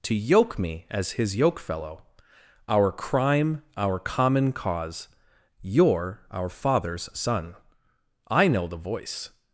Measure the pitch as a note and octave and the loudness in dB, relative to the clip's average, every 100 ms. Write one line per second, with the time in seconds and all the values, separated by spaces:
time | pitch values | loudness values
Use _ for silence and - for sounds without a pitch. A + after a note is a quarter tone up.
0 | - A2 A2 G3 A#3 - F2 E2 - G#2 | -2 -2 4 4 4 -2 -4 -6 -6 -4
1 | F#2 - G#2+ G2 D#3 E3 - D#2+ D#2 D#2+ | -4 -2 -2 2 0 0 -8 -6 -6 -12
2 | - _ _ _ _ _ - G#2+ G2+ - | -20 _ _ _ _ _ 0 4 4 0
3 | - C3+ C3+ D3 D#3 D3+ _ - G2+ F#2 | -2 2 4 4 2 -2 _ -2 -2 -2
4 | - - B2+ C3+ C3+ - G2+ E2+ E2 F2 | -4 0 4 4 2 0 -4 -4 -6 -10
5 | - _ _ _ _ _ F#2 A#2 F3 F2 | -16 _ _ _ _ _ -2 4 4 4
6 | F2+ A2+ - F#2+ F2+ - C#3 B2+ F2 E2+ | -2 -8 -10 -6 -6 -4 0 0 -2 -8
7 | - - - A2 D#2+ - _ _ _ _ | -10 -6 -2 -2 -4 -16 _ _ _ _
8 | _ _ _ A#2 F#3+ G#2+ F2 E2+ E2+ A2 | _ _ _ 2 4 2 0 -6 -6 -8
9 | - - - _ _ | -8 -14 -14 _ _